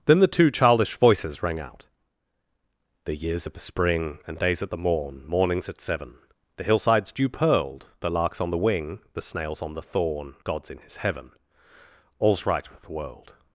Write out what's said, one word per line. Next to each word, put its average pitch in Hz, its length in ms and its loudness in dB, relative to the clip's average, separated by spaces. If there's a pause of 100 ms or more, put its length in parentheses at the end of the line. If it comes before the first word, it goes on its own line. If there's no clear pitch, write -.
Then 160 140 8
the 190 80 6
two 170 220 4
childish 120 480 4
voices 95 460 4
rang 82 160 -2
out: - 280 -14 (1160)
"The 78 100 -4
year's 82 320 -6
of 95 80 -10
the - 60 -16
spring 82 640 -2
And 82 120 -10
day's 90 240 -2
at 98 80 -6
the 87 80 -6
morn: 73 480 -4
Morning's 90 420 0
at - 140 -12
seven; 76 340 -6 (400)
The 90 80 -12
hillside's 110 480 2
dew 131 180 0
pearled; 82 720 -2
The 87 100 -4
lark's 85 320 -2
on 87 80 -2
the 85 80 0
wing; 90 420 -2 (140)
The 82 80 -8
snail's 78 400 -6
on 78 120 -8
the 76 80 -8
thorn: 76 600 -4
God's 78 280 -6
in 76 80 -12
his - 200 -16
heaven 73 320 -6 (880)
All's 104 280 2
right 80 240 -2
with - 120 -20
the - 100 -14
world!" 71 420 -10 (240)